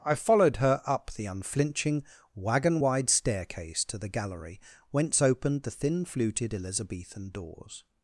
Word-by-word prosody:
I 150 0 +2
followed 220 +3 +5
her 135 0 +3
up 140 -2 -2
the 110 -2 -8
unflinching, 145 +10 -2 0.3
wagon 135 - +1
wide 135 -3 +1
staircase 90 - +1
to - - -7
the 105 - -9
gallery 90 -2 -8 0.3
whence 150 +1 +3
opened 140 +1 +2
the 115 - -6
thin 160 - -2
fluted 115 -6 -2
Elizabethan 95 0 -6
doors. 90 -5 -14
125 Hz, 140 wpm, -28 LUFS, 95-145 Hz, 0.3 s, followed